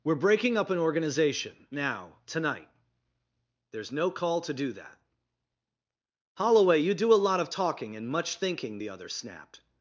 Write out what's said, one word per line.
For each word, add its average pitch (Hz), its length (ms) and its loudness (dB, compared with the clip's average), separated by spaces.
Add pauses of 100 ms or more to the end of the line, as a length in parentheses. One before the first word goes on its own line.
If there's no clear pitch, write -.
"We're 160 120 2
breaking 214 420 2
up 196 120 0
an 185 80 0
organization 156 920 0
now 120 560 -6
tonight." 143 440 -4 (1000)
"There's 107 200 -10
no 156 200 -2
call 170 300 -2
to 156 120 -8
do 135 200 -4
that." 92 260 -18 (1400)
"Holloway, 196 420 6
you 175 140 2
do 220 200 4
a - 20 12
lot 196 240 2
of 170 120 -2
talking 135 480 -4
and 113 120 -8
much 165 280 -4
thinking," 143 420 -6
the 104 120 -8
other 90 200 -14
snapped. 85 520 -14 (200)